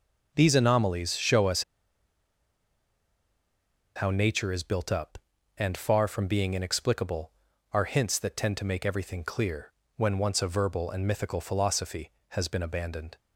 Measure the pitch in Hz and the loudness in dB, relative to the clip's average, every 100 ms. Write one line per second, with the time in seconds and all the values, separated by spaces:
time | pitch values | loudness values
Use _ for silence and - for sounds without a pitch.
0 | _ _ _ - 156 135 120 123 104 87 | _ _ _ 4 6 8 6 6 4 0
1 | 87 - - 117 98 90 - _ _ _ | -4 -4 4 4 4 0 -4 _ _ _
2 | _ _ _ _ _ _ _ _ _ _ | _ _ _ _ _ _ _ _ _ _
3 | _ _ _ _ _ _ _ _ _ - | _ _ _ _ _ _ _ _ _ -4
4 | 98 95 107 - 98 90 - 92 - 90 | 0 2 2 2 -4 -4 -2 -4 -2 -4
5 | 76 - _ _ _ - 101 90 - 107 | -4 -16 _ _ _ -4 -4 -2 2 2
6 | 107 - 98 104 95 92 90 - - 117 | 2 -2 0 2 2 0 -2 -2 0 -2
7 | 90 82 80 _ _ _ _ 104 98 147 | -2 -6 -8 _ _ _ _ -2 2 0
8 | 110 - 98 - 107 98 98 92 101 98 | 0 -2 -4 -2 -2 -2 -2 -2 -2 -4
9 | - 90 85 - 104 78 - _ _ - | -6 -8 -6 -2 -2 -4 -12 _ _ -2
10 | 107 98 101 - 92 92 98 87 85 95 | 0 2 0 0 -2 0 0 -2 -4 -2
11 | 98 104 - 87 - 95 98 - - 87 | -2 -2 -2 -4 -2 0 0 0 -4 -8
12 | - _ _ - 85 95 82 87 85 82 | -10 _ _ -6 -4 -4 -4 -4 -6 -8
13 | 80 - _ | -12 -16 _